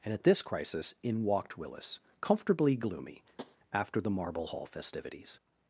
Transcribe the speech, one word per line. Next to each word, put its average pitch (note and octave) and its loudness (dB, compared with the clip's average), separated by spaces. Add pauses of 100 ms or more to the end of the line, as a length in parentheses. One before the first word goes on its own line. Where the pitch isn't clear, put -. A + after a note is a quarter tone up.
And A2 -2
at G2+ -4
this F#3+ 8
crisis D#2+ -4
in A2+ 0
walked G2+ 0
Willis, - -6 (220)
comfortably E3 4
gloomy, D#2+ -4 (480)
after G#2 0
the G2+ 0
Marble E2+ -2
Hall - -6
festivities. - -8 (300)